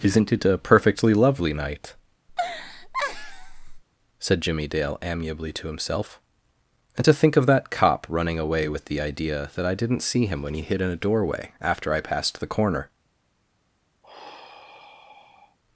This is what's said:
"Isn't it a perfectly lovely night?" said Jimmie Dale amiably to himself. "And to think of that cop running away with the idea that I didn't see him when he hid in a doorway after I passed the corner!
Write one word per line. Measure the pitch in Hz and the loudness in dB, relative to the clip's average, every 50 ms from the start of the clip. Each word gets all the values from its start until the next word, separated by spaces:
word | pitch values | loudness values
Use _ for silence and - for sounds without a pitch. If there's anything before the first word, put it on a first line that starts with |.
| - | 2
"Isn't | 101 98 110 107 - | 4 4 4 4 4
it | 120 110 - | 0 2 4
a | 98 95 | 2 2
perfectly | 90 - - 110 110 - 110 101 - - 113 107 | 2 6 6 6 8 8 4 2 4 4 4 6
lovely | 104 120 139 139 135 87 78 73 | 6 6 4 4 2 -2 -2 -2
night?" | 76 73 71 73 - - - - - _ _ _ _ _ _ - - 679 719 679 - - - - - - - - 1017 571 539 - - - - - - - - - - - - - - _ _ _ _ _ _ _ _ | -4 -6 -6 -8 -10 -14 -20 -20 -20 _ _ _ _ _ _ -8 -6 -6 -6 -8 -12 -14 -16 -18 -18 -18 -10 -6 -6 -6 -6 -6 -10 -12 -14 -14 -14 -14 -14 -14 -14 -12 -12 -14 -14 _ _ _ _ _ _ _ _
said | - - 98 85 | 0 0 0 2
Jimmie | - 90 80 78 76 | 2 -2 -2 -2 -4
Dale | 73 - 78 73 71 76 - | -4 -2 -2 -2 -2 -4 -6
amiably | - 87 85 85 82 78 78 78 80 80 | -6 -6 -6 -4 -4 -6 -6 -8 -8 -8
to | 78 - - 80 | -8 -8 -8 -8
himself. | 78 76 - - 82 98 104 - - _ _ _ _ _ _ _ _ _ _ _ _ _ _ _ _ | -8 -8 -6 -4 -4 -4 -4 -6 -12 _ _ _ _ _ _ _ _ _ _ _ _ _ _ _ _
"And | - - | 2 4
to | - | 4
think | 139 - - 156 147 | 6 6 4 4 4
of | 147 127 | 4 4
that | 131 139 131 - - | 6 4 4 2 -4
cop | - - - 87 73 - - - | 0 2 4 4 4 0 -4 -4
running | 82 82 82 85 82 80 | -2 -2 0 0 -2 -2
away | 80 78 80 80 78 | -2 0 0 0 0
with | 76 76 73 _ | -2 -4 -6 _
the | - 73 71 | -6 -4 -4
idea | 73 76 69 - 80 78 76 73 73 73 - | -4 -4 -4 -4 -4 -4 -4 -4 -6 -8 -6
that | - 90 | -4 -2
I | 90 95 | -2 -2
didn't | 95 117 117 123 - | -2 0 -2 -2 -2
see | - - - 123 120 | -2 -2 0 0 0
him | 98 82 71 | 0 -2 -4
when | 69 73 | -4 -6
he | 76 80 | -6 -6
hid | 90 - 98 92 | -4 -2 -2 0
in | 95 90 | 0 -2
a | 87 | -2
doorway | 82 - 101 110 113 101 78 - - - - _ _ | -2 0 0 0 2 0 -2 -2 -6 -8 -14 _ _
after | - 87 82 - - 78 | -2 -2 -2 -2 -2 -2
I | 76 78 | -2 -2
passed | 78 - 85 76 - - - - | -2 -4 -4 -4 -4 -6 -6 -6
the | - | -10
corner! | 71 - - 107 101 82 69 69 _ _ _ _ _ _ _ _ _ _ _ _ _ _ _ _ _ _ _ _ _ _ _ _ - - - - - - - - - - - - - 831 - - - - - _ - - 807 _ _ _ _ - _ _ _ _ _ _ | -4 -2 0 0 2 0 -2 -4 _ _ _ _ _ _ _ _ _ _ _ _ _ _ _ _ _ _ _ _ _ _ _ _ -20 -20 -20 -20 -20 -20 -20 -20 -20 -20 -20 -20 -20 -20 -20 -20 -20 -20 -20 _ -20 -20 -20 _ _ _ _ -20 _ _ _ _ _ _